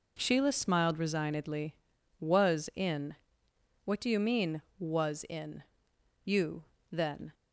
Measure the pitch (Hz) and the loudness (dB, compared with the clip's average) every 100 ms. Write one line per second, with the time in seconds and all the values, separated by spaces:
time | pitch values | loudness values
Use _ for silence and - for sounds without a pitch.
0 | _ - - 254 285 - - 175 165 160 | _ -8 0 4 4 0 2 4 4 0
1 | 160 156 151 151 151 151 151 _ _ _ | -2 -2 -2 -2 -4 -4 -6 _ _ _
2 | _ _ 160 190 196 160 156 - 190 147 | _ _ 2 4 4 2 -4 -4 -2 -2
3 | 147 156 _ _ _ _ _ _ - 208 | -6 -10 _ _ _ _ _ _ -6 -4
4 | 240 214 214 240 175 156 _ _ 160 160 | 0 0 2 2 0 -4 _ _ -2 0
5 | 156 151 - 165 156 151 - _ _ _ | 0 -4 -8 -10 -10 -12 -18 _ _ _
6 | _ _ - 202 160 165 - _ _ 165 | _ _ 0 2 2 -2 -14 _ _ -2
7 | 156 143 156 _ _ | -2 -4 -12 _ _